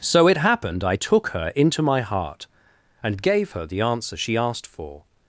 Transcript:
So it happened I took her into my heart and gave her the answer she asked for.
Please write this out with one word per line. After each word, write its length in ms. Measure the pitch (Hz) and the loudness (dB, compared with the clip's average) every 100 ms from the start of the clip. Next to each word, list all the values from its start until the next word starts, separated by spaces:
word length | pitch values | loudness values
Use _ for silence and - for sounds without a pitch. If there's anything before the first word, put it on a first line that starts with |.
So 240 | - 170 170 | 4 6 6
it 100 | 175 | 4
happened 460 | 175 240 95 87 | 2 0 -2 -2
I 120 | 92 | 0
took 340 | 98 - 214 - | 0 2 2 2
her 240 | 90 82 | -4 -4
into 280 | - 156 - | 2 2 4
my 180 | 151 131 | 0 0
heart 460 | 113 101 78 73 - _ _ _ _ _ | 0 -4 -4 -10 -20 _ _ _ _ _
and 180 | 113 98 | -6 0
gave 300 | 185 208 208 | 0 0 -2
her 140 | 87 80 | -6 -6
the 160 | 92 | -2
answer 340 | 117 117 - 101 | 0 -2 -6 -8
she 220 | - 113 | -2 0
asked 280 | 120 117 - | 0 -4 -12
for. 360 | - 78 71 _ _ | -14 -14 -14 _ _